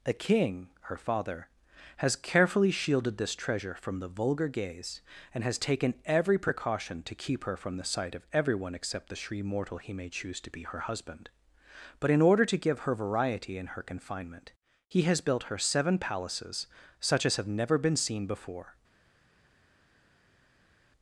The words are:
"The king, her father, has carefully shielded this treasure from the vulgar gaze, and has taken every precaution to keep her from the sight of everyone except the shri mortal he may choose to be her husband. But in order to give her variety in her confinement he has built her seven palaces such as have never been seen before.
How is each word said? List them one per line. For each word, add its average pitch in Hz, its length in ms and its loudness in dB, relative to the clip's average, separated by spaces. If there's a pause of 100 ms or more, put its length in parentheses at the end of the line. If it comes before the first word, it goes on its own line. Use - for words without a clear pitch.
"The 123 100 0
king, 110 580 2 (100)
her - 160 -6
father, 98 520 -4 (480)
has 135 180 2
carefully 185 560 6
shielded 123 480 0
this 107 160 -2
treasure 101 400 -4
from 95 240 -4
the 92 80 -6
vulgar 127 400 0
gaze, 95 540 -6 (300)
and 117 120 -4
has 120 160 0
taken 131 340 2 (120)
every 170 340 4
precaution 104 640 -2
to - 120 -8
keep - 280 -2
her 98 120 -2
from 92 220 -6
the 92 60 -6
sight 92 320 -4
of - 180 -10
everyone 110 400 2
except - 360 -8
the 92 60 -6
shri 101 280 -6
mortal 98 340 -2
he - 160 -10
may 90 160 -8
choose - 320 -8
to - 80 -14
be 82 140 -12
her 82 160 -8
husband. 85 500 -8 (720)
But 143 120 4
in 147 100 8
order 202 240 8
to 190 140 2
give 151 220 0
her 131 140 0
variety 107 640 -2
in 92 100 -8
her - 140 -10
confinement 92 680 -10 (360)
he 185 140 4
has 160 180 2
built 127 240 0
her 101 140 -6
seven 160 400 2
palaces 90 680 -6 (320)
such - 280 2
as 131 100 2
have 101 100 -2
never 117 320 0
been 151 200 2
seen 107 280 -2
before. 92 520 -10 (2250)